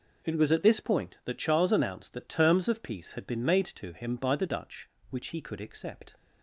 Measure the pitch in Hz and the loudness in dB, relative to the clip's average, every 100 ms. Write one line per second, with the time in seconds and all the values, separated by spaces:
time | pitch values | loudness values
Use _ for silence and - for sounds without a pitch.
0 | _ _ - 160 147 160 202 226 - 175 | _ _ -4 2 4 6 6 4 2 0
1 | 87 - - 120 - 156 180 202 113 90 | 0 -8 -8 -4 2 2 4 4 2 -2
2 | - 120 - - 160 180 180 220 - 95 | -10 -12 -8 2 4 6 2 -4 -4 -8
3 | - - - 113 127 190 - - 113 104 | -8 -12 -4 -2 2 2 0 -8 -12 -8
4 | 120 120 127 147 185 90 - - - _ | -6 -2 0 0 0 -4 -8 -18 -18 _
5 | - 127 - 165 - 101 107 - 156 - | -10 -8 -6 -8 -8 -8 -8 -8 -10 -10
6 | - _ _ _ | -18 _ _ _